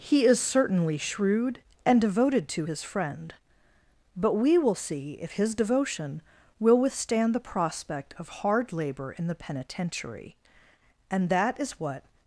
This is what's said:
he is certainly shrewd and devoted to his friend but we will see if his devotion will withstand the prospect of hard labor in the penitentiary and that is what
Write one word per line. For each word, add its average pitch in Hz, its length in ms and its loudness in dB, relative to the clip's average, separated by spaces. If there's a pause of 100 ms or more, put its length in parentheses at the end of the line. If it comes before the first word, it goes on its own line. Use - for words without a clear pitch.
he 277 220 4
is 240 140 6
certainly 180 580 0
shrewd 214 640 -2 (240)
and 247 160 6
devoted 226 460 2
to 160 180 -4
his 156 220 -6
friend 143 500 -6 (800)
but 190 200 0
we 269 220 4
will 247 220 2
see 143 420 -8
if 165 120 -10
his 214 240 -2
devotion 208 680 -2 (380)
will 226 180 6
withstand 226 560 0
the 247 60 -2
prospect - 800 -4
of 170 100 -12
hard 220 420 0
labor 139 420 -6
in 165 120 -6
the 170 80 -4
penitentiary - 1040 -8 (720)
and 185 200 0
that 202 300 2
is - 200 -6
what 143 260 -6 (200)